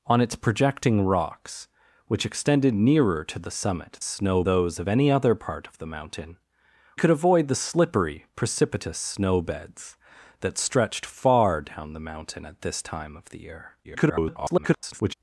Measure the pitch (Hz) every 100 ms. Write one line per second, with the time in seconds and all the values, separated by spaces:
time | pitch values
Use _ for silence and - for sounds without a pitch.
0 | - 120 120 - - 104 139 - 135 107
1 | 95 92 78 - - - - _ _ _
2 | _ 104 107 - - 143 131 104 117 156
3 | 113 80 78 - - - 104 87 - -
4 | - - 95 92 90 92 87 82 90 113
5 | 143 139 127 107 - 76 - - 80 78
6 | 78 - 80 87 _ _ _ _ _ -
7 | 165 151 175 175 143 131 - 170 170 104
8 | 82 73 _ - 120 - 147 - - -
9 | - - 95 92 85 76 - - - _
10 | _ - - _ 92 - - 131 107 -
11 | - - 131 123 104 78 73 - 76 78
12 | 80 78 78 - 78 92 87 - - 82
13 | 76 73 - - 78 82 - _ - 73
14 | 147 - 80 - - 175 - 170 - -
15 | 98 -